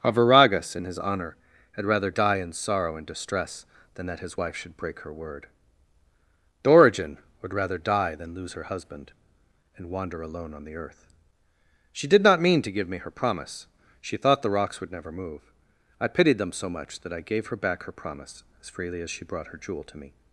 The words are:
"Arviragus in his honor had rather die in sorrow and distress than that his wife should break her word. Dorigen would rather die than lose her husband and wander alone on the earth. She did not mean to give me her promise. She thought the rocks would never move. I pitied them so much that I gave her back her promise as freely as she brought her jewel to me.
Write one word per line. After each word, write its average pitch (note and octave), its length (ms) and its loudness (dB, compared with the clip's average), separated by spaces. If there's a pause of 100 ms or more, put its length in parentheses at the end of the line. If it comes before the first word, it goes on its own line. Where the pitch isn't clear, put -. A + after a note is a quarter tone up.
"Arviragus A#2+ 720 6
in F2+ 100 -6
his F2+ 120 -8
honor F#2 400 -4 (360)
had G2+ 120 -8
rather G2+ 240 0
die G#2 280 2
in F2 160 -6
sorrow F#2 420 -2
and D#2+ 100 -12
distress - 600 -6 (300)
than F2+ 120 -10
that F2 120 -8
his F2+ 200 -10
wife E2+ 180 -4
should E2+ 220 -14
break E2 240 -8
her D#2 120 -14
word. D#2 360 -12 (1120)
Dorigen B2 560 8 (220)
would F#2 120 -10
rather F#2+ 260 -2
die F#2+ 360 0
than E2 200 -12
lose F2+ 180 -10
her E2 120 -10
husband D2+ 480 -10 (640)
and F2 140 -14
wander F2+ 300 -6
alone D#2+ 340 -10
on D2 100 -16
the D#2 100 -14
earth. D#2+ 320 -14 (840)
She - 160 -10
did G3 160 8
not F#3 180 8
mean E3+ 220 4
to G#2 80 -6
give F#2+ 180 -4
me F#2 100 -8
her E2 120 -12
promise. - 560 -4 (340)
She - 160 -8
thought C#3 260 4
the G#2+ 80 0
rocks G2+ 280 0
would F2 120 -10
never D#2+ 200 -12
move. E2 400 -12 (500)
I A#2 60 0
pitied D3 320 4
them F#2+ 140 -2
so - 160 -8
much D#2+ 320 -10
that F2 120 -10
I E2+ 80 -8
gave A2 260 -4
her A2+ 100 -6
back F#2 260 -2
her - 100 -12
promise - 500 -12 (180)
as - 80 -20
freely F2 320 -8
as E2+ 100 -10
she - 140 -12
brought D#2+ 240 -8
her E2+ 80 -14
jewel D#2 260 -10
to - 140 -18
me. C#2 160 -16 (200)